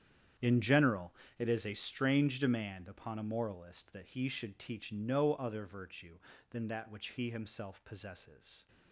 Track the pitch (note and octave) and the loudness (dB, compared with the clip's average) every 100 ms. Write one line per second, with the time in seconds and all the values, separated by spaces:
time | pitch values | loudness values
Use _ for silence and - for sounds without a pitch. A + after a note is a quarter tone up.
0 | _ _ _ _ A#2+ A#2+ G#2 C#3+ C#3 G2 | _ _ _ _ 4 6 8 8 8 4
1 | F2 - - _ A2+ A2+ G#2 G2+ - - | -4 -14 -20 _ 2 2 0 -6 -8 0
2 | C3+ C#3 C#3+ C3 C#3 A#2 G#2 F#2+ F2+ - | 4 6 4 4 2 2 0 -8 -12 -10
3 | A2+ A2 G#2+ A2+ A2+ F2+ F2 - - G2 | -6 -4 -2 0 -2 -4 -12 -14 -14 -14
4 | F2+ B2+ B2+ - A2 F#2+ - A2+ - G#2 | -10 -4 -2 -2 -6 -8 -8 -8 -6 -4
5 | A2 C#3 D3 - B2 G#2+ G2 G2 F2+ - | 0 4 4 2 -2 -4 -8 -10 -12 -14
6 | E2+ E2 - - _ A#2+ A2 A2 A2 G#2 | -16 -20 -20 -20 _ -6 -4 -4 -8 -10
7 | - - A#2+ A2+ G#2+ - G2+ - - G#2 | -8 -4 -4 -4 -8 -8 -10 -10 -14 -12
8 | G2+ F2+ - C#2 - - _ _ _ | -10 -12 -16 -20 -16 -16 _ _ _